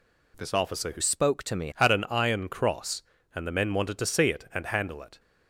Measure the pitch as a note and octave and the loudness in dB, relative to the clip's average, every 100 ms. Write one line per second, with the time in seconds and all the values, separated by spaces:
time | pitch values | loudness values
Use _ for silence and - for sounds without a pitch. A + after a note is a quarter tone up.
0 | _ _ _ - - G2 F#2 F2+ E2+ - | _ _ _ -12 0 0 0 -2 -6 -2
1 | - - C#3+ - - G2 D#2 - B2 G2+ | -2 2 2 2 -2 -4 -4 4 4 4
2 | G#2 A#2 A#2 A2 F#2 - A#2+ D2+ - - | 2 0 2 0 -4 0 0 0 -6 -8
3 | _ _ _ F2 E2+ F2 G#2 G2 G2 G#2 | _ _ _ -6 -2 0 2 0 -2 -2
4 | A2 - C#3+ D2+ - F2+ E2+ G#2+ G2 D2+ | -2 2 2 0 -6 -8 -2 -2 -4 -8
5 | C2+ - _ _ | -16 -20 _ _